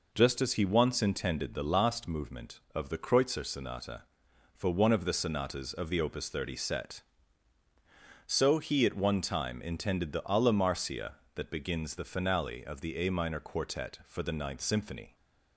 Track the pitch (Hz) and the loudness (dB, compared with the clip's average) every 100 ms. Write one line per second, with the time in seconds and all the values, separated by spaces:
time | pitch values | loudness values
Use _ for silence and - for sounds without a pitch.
0 | _ - 123 - 131 - 95 107 123 123 | _ 4 6 6 0 2 4 6 4 4
1 | 101 98 95 78 73 58 73 90 117 - | 0 2 -2 -2 -4 -4 0 2 2 0
2 | - 80 69 62 58 - _ - 69 82 | -6 -6 -6 -10 -12 -18 _ -8 -6 -8
3 | - 127 131 - 69 69 64 60 - 57 | 4 4 4 -4 -6 -8 -8 -8 -10 -12
4 | _ _ _ _ _ _ 95 87 110 110 | _ _ _ _ _ _ 0 4 6 6
5 | 87 - 82 76 69 69 65 - 82 85 | 2 -2 -2 -2 -4 -6 -8 -6 -2 0
6 | 76 76 - 76 65 64 - 69 - - | 0 -4 -6 -6 -6 -6 -4 -4 -6 -16
7 | _ _ _ _ _ _ _ _ _ - | _ _ _ _ _ _ _ _ _ -20
8 | - - - - 135 156 - 143 113 101 | -20 -20 -6 2 4 4 2 4 4 4
9 | 98 98 - 87 64 62 73 85 107 92 | 4 4 0 -2 -2 -6 -6 -2 0 0
10 | 82 78 - 104 123 104 92 87 - 60 | 0 -2 2 4 4 4 2 0 -4 -6
11 | 53 - _ - 71 80 69 82 78 - | -8 -12 _ -8 -6 -6 -2 -4 -4 -8
12 | 82 92 92 92 67 60 60 73 82 71 | -6 -2 0 0 -2 -8 -10 -8 -6 -2
13 | 92 90 82 78 - 82 73 - 62 - | 0 0 -2 -4 -4 -6 -4 -6 -8 -12
14 | - - 82 80 71 69 - 107 101 60 | -10 -6 -4 -4 -4 -6 -2 -2 -2 -12
15 | 52 _ _ _ _ | -14 _ _ _ _